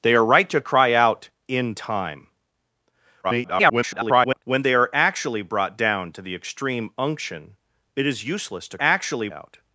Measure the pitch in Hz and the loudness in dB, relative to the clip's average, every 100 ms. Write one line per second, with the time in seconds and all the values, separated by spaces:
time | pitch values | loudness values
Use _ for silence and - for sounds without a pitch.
0 | 117 120 113 147 196 156 - 135 127 117 | 4 4 6 4 4 -4 0 2 4 6
1 | 117 107 - _ - 127 123 104 - 104 | 4 2 -10 _ -6 -4 -4 -6 -6 -6
2 | 87 71 _ _ _ _ _ _ _ _ | -6 -10 _ _ _ _ _ _ _ _
3 | _ _ 95 120 123 - 135 117 120 - | _ _ -2 -2 -2 4 4 4 -2 -4
4 | 113 120 123 131 - 131 135 123 123 143 | 2 4 4 -2 -2 0 2 2 2 2
5 | 175 185 143 110 92 107 95 107 113 101 | 0 0 -6 -6 -4 -2 -2 0 0 0
6 | 87 80 92 90 - - 135 123 107 - | -4 -12 -12 -10 -10 -8 -6 -4 -6 -4
7 | 139 151 - 82 76 104 _ _ _ - | -4 -4 -10 -12 -16 _ _ _ _ -6
8 | 139 113 110 196 - 92 - 95 147 185 | -4 -4 -8 -8 -8 -12 -12 -2 0 0
9 | - 127 107 76 - _ _ | -2 -6 -6 -10 -20 _ _